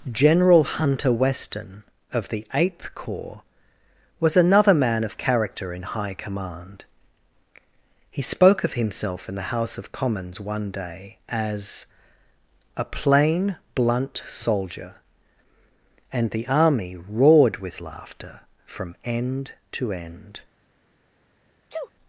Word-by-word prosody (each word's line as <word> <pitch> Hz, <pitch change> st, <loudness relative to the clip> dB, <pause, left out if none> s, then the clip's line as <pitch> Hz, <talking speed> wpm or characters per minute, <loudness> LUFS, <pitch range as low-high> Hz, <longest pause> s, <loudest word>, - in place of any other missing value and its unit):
General 165 Hz, +7 st, +6 dB
Hunter 140 Hz, -2 st, 0 dB
Weston, 110 Hz, -5 st, -2 dB, 0.3 s
of -, -, -3 dB
the 110 Hz, 0 st, -6 dB
Eighth 175 Hz, +1 st, -1 dB
Corps, 475 Hz, +2 st, -10 dB, 0.8 s
was 160 Hz, -2 st, +2 dB
another 195 Hz, +3 st, +7 dB
man 120 Hz, -8 st, +1 dB
of 110 Hz, -, -7 dB
character 110 Hz, -7 st, -1 dB
in 90 Hz, +1 st, -10 dB
high 100 Hz, 0 st, -6 dB
command. 95 Hz, -1 st, -10 dB, 1.2 s
He 140 Hz, -, -5 dB
spoke 185 Hz, +8 st, +6 dB
of -, -, -1 dB
himself 105 Hz, -5 st, -1 dB
in 95 Hz, -, -7 dB
the 100 Hz, +3 st, -6 dB
House 115 Hz, -1 st, -2 dB
of -, -, -11 dB
Commons 95 Hz, -8 st, -4 dB
one 105 Hz, 0 st, -6 dB
day 95 Hz, 0 st, -11 dB
as 105 Hz, -3 st, -2 dB, 0.9 s
"a -, -, -3 dB
plain, 160 Hz, +7 st, +2 dB, 0.2 s
blunt 125 Hz, +2 st, -1 dB
soldier," 100 Hz, -6 st, -2 dB, 1.2 s
and 115 Hz, -3 st, -1 dB
the 115 Hz, +1 st, -5 dB
army 135 Hz, -, +2 dB
roared 120 Hz, -, +5 dB
with 95 Hz, -4 st, -10 dB
laughter -, -, -14 dB, 0.3 s
from 85 Hz, -1 st, -10 dB
end 125 Hz, +3 st, -4 dB, 0.2 s
to 125 Hz, -5 st, -4 dB
end. 85 Hz, -2 st, -11 dB
115 Hz, 110 wpm, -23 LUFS, 100-140 Hz, 1.2 s, another